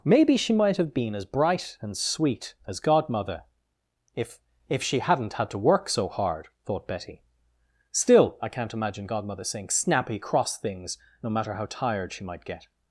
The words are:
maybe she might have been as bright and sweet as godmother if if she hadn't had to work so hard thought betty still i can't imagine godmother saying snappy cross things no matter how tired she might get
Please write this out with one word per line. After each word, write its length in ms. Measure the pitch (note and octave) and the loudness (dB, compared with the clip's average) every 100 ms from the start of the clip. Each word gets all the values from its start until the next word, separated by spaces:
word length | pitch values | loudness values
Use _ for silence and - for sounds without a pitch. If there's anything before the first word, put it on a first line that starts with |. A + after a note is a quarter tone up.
maybe 320 | D3 B3 D#4 | 6 6 8
she 160 | C4+ - | 4 4
might 260 | A3 G#3 F#3+ | 4 4 2
have 180 | E3 | 0
been 180 | - A2+ | 0 -2
as 120 | G#2 | -4
bright 520 | G2 C3 D#3 F3+ - - | -4 0 2 2 -4 -10
and 160 | G#2 | -10
sweet 600 | F#2+ - - D#3 A2+ - _ | -6 -6 0 0 0 -8 _
as 140 | - G2 | -12 -4
godmother 640 | D#3 D#3 D3+ A2+ G2 E2+ - _ _ _ _ _ _ | 2 2 2 -4 -4 -8 -12 _ _ _ _ _ _
if 240 | - A#2 - _ _ _ | -8 -8 -10 _ _ _
if 140 | - | -4
she 160 | - - | 0 -2
hadn't 360 | - D#3+ G#2+ | 2 0 0
had 180 | - A2 | -4 -4
to 80 | G#2 | 0
work 280 | A#2 F3 - | 4 2 2
so 200 | - F#2+ | -2 -2
hard 380 | - F#2+ D#2 - _ | -2 -2 -2 -10 _
thought 220 | - F#2+ - | -6 -6 -6
betty 340 | F#2 - - _ _ _ _ _ _ _ | -8 -8 -18 _ _ _ _ _ _ _
still 480 | - - A#3+ A#2 - | -2 6 8 6 0
i 80 | A2 | -8
can't 240 | - A2+ | -6 -6
imagine 320 | A2+ G#2+ G2+ | -4 -4 -6
godmother 380 | G2 A2 G2+ G2 | -6 -6 -6 -8
saying 260 | F#2 A2 F#2+ | -8 -8 -4
snappy 480 | - - C#3+ - G#2+ | -2 2 0 0 -8
cross 400 | - D3 B2 - | 0 0 0 -4
things 400 | A2 F#2 F2+ - _ _ | -6 -6 -10 -12 _ _
no 80 | A#2 | -4
matter 240 | A2 A2 | -2 -2
how 140 | - G#2 | -6 -8
tired 460 | - B2+ G#2 F2+ | -4 -2 -2 -4
she 100 | - | -8
might 220 | F#2+ E2+ | -10 -10
get 220 | - E2 - _ _ | -10 -12 -14 _ _